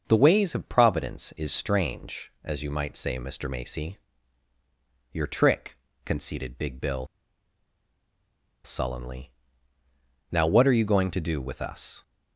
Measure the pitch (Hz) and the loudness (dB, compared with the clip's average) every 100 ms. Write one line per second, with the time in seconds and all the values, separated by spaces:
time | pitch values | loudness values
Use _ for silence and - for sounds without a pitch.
0 | _ 110 143 208 196 - - - 117 87 | _ 6 6 4 0 -2 0 4 4 4
1 | 64 52 - - 76 - - 101 76 55 | -4 -6 -8 -4 -2 -2 2 0 0 -4
2 | - - - _ - 71 73 73 73 - | -12 -14 -16 _ -6 -4 -4 -4 -2 -2
3 | - 64 62 - 67 64 60 - 78 95 | -2 -4 -6 -6 -6 -4 -4 -4 -4 -10
4 | _ _ _ _ _ _ _ _ _ _ | _ _ _ _ _ _ _ _ _ _
5 | _ 82 73 - 143 87 - _ _ _ | _ -6 -6 2 2 2 -8 _ _ _
6 | - 76 - 71 62 62 73 64 71 67 | -4 -2 -2 -2 -8 -6 -8 -4 -4 -4
7 | 65 _ _ _ _ _ _ _ _ _ | -8 _ _ _ _ _ _ _ _ _
8 | _ _ _ _ _ _ - - 64 62 | _ _ _ _ _ _ -8 -4 -2 -4
9 | 62 64 64 _ _ _ _ _ _ _ | -8 -10 -12 _ _ _ _ _ _ _
10 | _ _ _ 85 80 101 135 120 104 101 | _ _ _ 0 4 6 6 4 4 2
11 | 92 90 80 76 65 - - - - - | 2 -2 -2 -2 -4 -6 -8 -4 -4 -6
12 | _ _ _ | _ _ _